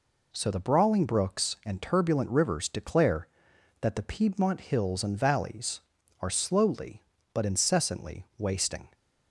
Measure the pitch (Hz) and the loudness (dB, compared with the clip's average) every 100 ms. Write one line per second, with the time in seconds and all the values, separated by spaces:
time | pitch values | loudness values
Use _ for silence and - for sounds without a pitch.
0 | _ _ _ - 107 95 107 147 214 214 | _ _ _ -4 -2 -2 2 4 4 2
1 | 143 110 95 - - - 107 95 - 180 | 2 2 0 -2 -6 -6 -8 -8 0 0
2 | 170 147 113 127 151 78 - 107 - 160 | 2 0 2 2 2 0 -4 -6 0 4
3 | 143 80 - _ _ _ _ _ 110 - | 4 2 -4 _ _ _ _ _ -2 -2
4 | - - 220 190 190 180 - 131 98 92 | -8 0 0 2 -2 -2 -2 0 0 -2
5 | 104 101 135 139 - - - - _ _ | -2 0 2 0 -2 -8 -10 -10 _ _
6 | _ _ 92 - - 185 220 135 60 - | _ _ -4 -4 0 2 2 0 -8 -12
7 | _ _ _ - 104 92 - 180 - 92 | _ _ _ -2 0 0 2 2 0 -4
8 | 78 85 - - 104 95 - - - _ | -8 -14 -16 -4 -2 0 -2 -6 -12 _
9 | _ _ _ | _ _ _